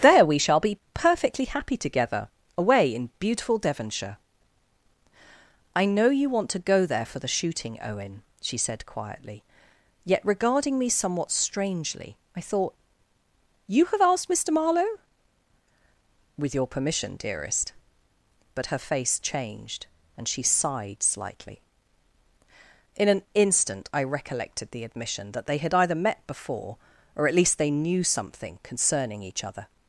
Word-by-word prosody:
There 310 +7 +11
we 150 -2 +2
shall 150 +1 +5
be 205 +2 -1 0.2
perfectly 335 -6 +2
happy 285 -1 -4
together, 120 - -2 0.3
away 175 - +5
in 120 0 -7
beautiful 225 +2 0
Devonshire." 110 - -4 1.6
"I 185 - +4
know 210 +4 +4
you 280 +1 +2
want 230 -6 -1
to 195 - -3
go 190 0 +3
there 115 - -2
for 135 - -10
the 130 - -9
shooting, 130 -7 -2
Owen," 100 0 -10 0.2
she - - -4
said - - -2
quietly, 105 0 -12 0.6
yet 190 +1 +1
regarding 255 +7 +1
me 250 -1 0
somewhat 190 -9 0
strangely, 190 -6 -2 0.2
I 175 - -7
thought. 190 +1 -2 0.9
"You 265 - +5
have 420 +3 -1
asked 365 -1 +5
Mister 355 -1 +1
Marlowe?" 335 +7 +2 1.4
"With 145 -1 -3
your 130 -2 0
permission, 145 +4 -3
dearest." - - -2 0.8
But - - -5
her - - -2
face 125 -2 0
changed, 110 -7 -6 0.3
and 115 - -12
she 130 - -1
sighed 125 -9 +2
slightly. - - -1 1.3
In 205 0 +4
an 195 -1 +3
instant 190 - +4
I 145 -2 0
recollected 130 -5 -6
the 120 -2 -10
admission 115 -3 -7
that - - -7
they 145 -1 -1
had 165 +3 -3
either 180 -2 +4
met 215 +7 -1
before, - - -9 0.4
or 150 - +3
at - - 0
least 175 -1 +5
they 150 -1 +1
knew 165 +5 0
something 175 - -2
concerning 120 -3 0
each 95 -1 -6
other. - - -11
170 Hz, 145 wpm, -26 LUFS, -, 1.6 s, There